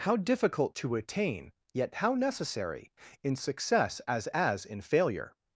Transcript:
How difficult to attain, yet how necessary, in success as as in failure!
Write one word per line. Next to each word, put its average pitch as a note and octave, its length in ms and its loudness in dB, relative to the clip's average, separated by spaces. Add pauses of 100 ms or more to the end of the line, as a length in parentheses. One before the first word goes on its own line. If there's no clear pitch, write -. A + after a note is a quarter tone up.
How A3 120 4
difficult G3 600 2
to A#2+ 180 -2
attain, A2+ 560 -2 (220)
yet B2 200 0
how A#3 220 0
necessary, C#3 760 -2 (300)
in C3+ 140 0
success C3+ 720 0
as A#2+ 220 0
as C#3 360 0
in G#2 160 -8
failure! C3 540 0 (200)